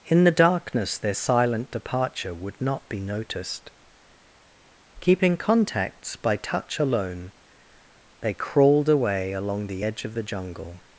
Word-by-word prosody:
In 170 +1 +6
the 175 - +8
darkness 165 - +3
their 105 -2 -2
silent 120 +3 +1
departure 125 -3 -3
would 95 +4 -11
not 135 +1 -3
be 105 - -6
noticed. 105 +3 -7 1.3
Keeping 180 -1 +4
contacts 220 +2 0
by - - 0
touch - - -5
alone, 95 -9 -2 0.9
they - - -1
crawled 145 +1 +4
away 100 -10 +2
along 100 +1 -4
the 100 +2 -5
edge 110 0 -4
of 110 - -8
the 115 0 -4
jungle. 90 -4 -9
115 Hz, 130 wpm, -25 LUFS, 100-145 Hz, 1.3 s, the